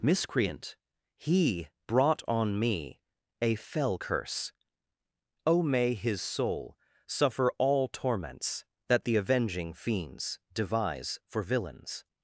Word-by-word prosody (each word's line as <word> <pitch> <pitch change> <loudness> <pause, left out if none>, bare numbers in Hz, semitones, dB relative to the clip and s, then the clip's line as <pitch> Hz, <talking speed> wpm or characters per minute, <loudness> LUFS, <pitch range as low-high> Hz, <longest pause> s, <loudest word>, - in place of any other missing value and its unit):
Miscreant, - - +1 0.4
he 150 - +2 0.2
Brought 135 +7 +4
on 110 -3 +1
me 100 - -1 0.4
a 115 -1 +3
fell 125 - -1
curse! - - -2 0.9
O 170 +2 +6
may 125 -5 +3
his 105 -4 -2
soul - - -2 0.3
Suffer 130 -3 +3
all 135 0 +4
torments 115 -8 -3 0.2
that 120 - +5
the 115 -2 +2
Avenging 100 -7 +1
Fiends 90 -4 -3 0.2
Devise 110 -6 -1
for - - -3
villains! - - -3
115 Hz, 110 wpm, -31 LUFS, 100-130 Hz, 0.9 s, O